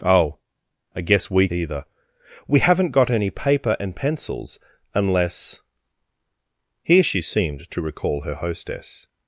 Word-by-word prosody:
"Oh, 90 -5 +3 0.6
I 90 - -4
guess 95 +1 +3
we 95 0 +4
either. 80 -5 -4 0.6
We 140 0 +5
haven't 180 +1 +4
got 130 -1 +4
any 105 -4 +1
paper 140 -2 0
and 95 -2 -6
pencils 150 +2 -5 0.4
unless" 90 -3 +1 1.2
Here 180 +3 +7
she 95 - +1
seemed 85 -3 -1
to 90 - -4
recall 75 -2 -4
her 75 - -6
hostess. 85 +3 -5
95 Hz, 130 wpm, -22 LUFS, 85-130 Hz, 1.2 s, Here